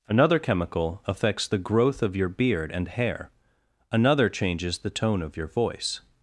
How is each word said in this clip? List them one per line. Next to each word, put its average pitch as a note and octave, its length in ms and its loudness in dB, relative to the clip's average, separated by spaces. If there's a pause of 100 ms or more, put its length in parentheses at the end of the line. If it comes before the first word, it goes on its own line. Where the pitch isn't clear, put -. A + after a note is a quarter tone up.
Another D3+ 320 4
chemical F2 640 -2
affects G2+ 420 -2
the G#2+ 100 -2
growth A#2 440 2
of F#2+ 140 -2
your F#2+ 140 0
beard F#2 440 -2
and F2+ 160 -2
hair; A#2 420 -4 (600)
another A#2+ 380 4
changes F2+ 500 -2
the G2+ 120 -6
tone G#2+ 320 0
of D#2 140 -8
your D#2+ 100 -6
voice. - 540 -4 (220)